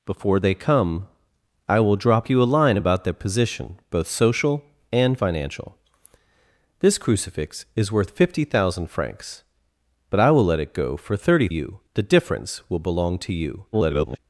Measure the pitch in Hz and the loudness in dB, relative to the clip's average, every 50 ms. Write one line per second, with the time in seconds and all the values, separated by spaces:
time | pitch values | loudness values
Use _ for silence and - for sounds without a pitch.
0 | _ - 98 - - 104 95 98 92 95 95 - - - 147 135 95 85 82 87 | _ -8 -8 -2 0 2 2 2 2 0 0 0 0 0 2 2 2 0 -4 -6
1 | 95 _ _ _ _ _ _ _ _ _ _ _ _ - 101 110 110 104 104 98 | -8 _ _ _ _ _ _ _ _ _ _ _ _ 0 2 2 4 2 2 2
2 | - 117 113 113 - - 131 127 123 120 139 156 156 135 104 101 82 90 92 92 | 2 2 2 2 2 0 2 2 2 2 2 2 2 2 2 2 2 0 0 0
3 | - 92 85 _ - 101 92 120 120 - - - 62 - 92 _ _ _ - 85 | -2 -6 -6 _ -8 -4 -2 -2 -2 -2 -4 -10 -12 -14 -16 _ _ _ -4 -4
4 | - - - - 117 113 120 - - 147 143 143 _ _ _ _ _ _ - 123 | -4 -4 0 2 2 2 2 0 0 -2 -2 -2 _ _ _ _ _ _ 0 0
5 | 127 127 131 - - 92 85 78 71 71 - - - - - _ _ _ _ _ | 2 2 0 0 -2 -2 -2 -4 -6 -8 -10 -12 -16 -16 -20 _ _ _ _ _
6 | _ _ _ _ _ _ _ _ _ _ _ _ _ _ _ _ - 196 202 - | _ _ _ _ _ _ _ _ _ _ _ _ _ _ _ _ 2 2 2 2
7 | - - 110 95 - - - - 76 - - - - _ _ 113 107 95 110 107 | 0 0 0 0 0 -6 -6 -8 -8 -8 -10 -18 -18 _ _ -4 -2 0 0 0
8 | 98 - - - 180 180 - - 147 - - 110 95 92 - - 85 - - - | 0 0 2 2 2 2 2 -6 -4 0 0 0 0 0 -2 -4 -8 -6 -4 -6
9 | 73 58 50 - - - - - _ _ _ _ _ _ _ _ _ _ _ _ | -6 -6 -8 -14 -18 -18 -18 -20 _ _ _ _ _ _ _ _ _ _ _ _
10 | _ _ - 98 110 139 156 143 107 87 82 78 76 - _ - 73 62 67 - | _ _ 2 4 4 6 6 4 4 4 2 0 -2 -4 _ -4 -4 -4 -4 -8
11 | - - 104 98 - - 175 165 120 85 82 78 67 - 92 - _ _ _ - | -6 -6 -6 -2 2 2 2 2 2 0 -2 -4 -6 -8 -12 -18 _ _ _ -6
12 | 104 - 180 175 - - - 101 - 101 - - - _ 92 85 80 92 87 87 | 0 4 4 2 4 2 -6 -6 -6 -12 -14 -14 -8 _ -6 -4 -2 -2 -2 0
13 | 87 87 90 90 - - 92 82 80 71 - 92 104 _ - 107 82 78 71 73 | 0 0 -2 -4 -6 -6 -4 -4 -4 -6 -6 -10 -12 _ -2 0 0 2 0 -2
14 | 76 - 65 - _ | -2 -4 -6 -14 _